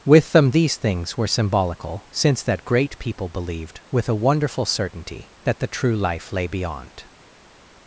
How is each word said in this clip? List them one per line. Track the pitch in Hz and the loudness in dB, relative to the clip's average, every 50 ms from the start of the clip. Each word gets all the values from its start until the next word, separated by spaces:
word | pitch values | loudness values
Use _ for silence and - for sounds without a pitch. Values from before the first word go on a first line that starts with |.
| _ | _
With | 139 147 160 151 - | 8 8 8 8 6
them | - 165 143 131 | 4 6 6 6
these | 120 165 165 147 - | 4 2 2 2 -2
things | - - 113 92 87 87 - - | -2 -2 -2 -2 -2 -4 -6 -4
were | - 113 | -2 -2
symbolical, | 101 - - 110 101 107 101 92 87 82 - - 80 82 95 - - | 0 0 0 0 2 2 2 0 0 -4 -6 -10 -10 -10 -10 -12 -10
since | - - - 151 135 - - | -6 0 2 2 2 2 0
that | - 101 90 - | -2 -2 -2 -2
great | - 123 123 143 143 - | 0 0 0 0 0 -6
people | - - 120 107 - 101 87 | -8 -8 -8 -6 -6 -8 -6
believed, | - 92 90 87 85 82 80 80 - - - - | -6 -6 -6 -6 -6 -8 -8 -12 -14 -20 -10 -2
with | - 123 - - | -2 -2 0 0
a | 113 | -2
wonderful | 104 110 131 147 151 147 131 - - 117 | 2 2 2 2 2 0 -2 -2 -4 -4
certainty, | - - - 101 90 - 85 87 - 69 - - - - - - | -4 -2 -4 -4 -6 -6 -12 -12 -12 -14 -14 -16 -18 -20 -6 -4
that | - 117 - | -4 -2 -2
the | - | -6
true | - - - - 123 113 | -8 -4 -2 0 0 0
life | 107 95 87 85 82 - - 101 | 0 0 -2 -2 -6 -8 -6 -4
lay | 92 90 | -4 -4
beyond. | 85 82 95 90 85 78 65 64 - - - - - - - - - - - - - - - - - - - - | -2 -4 -4 -4 -6 -6 -10 -12 -16 -20 -20 -20 -20 -20 -20 -20 -20 -20 -20 -20 -20 -20 -20 -20 -20 -20 -20 -20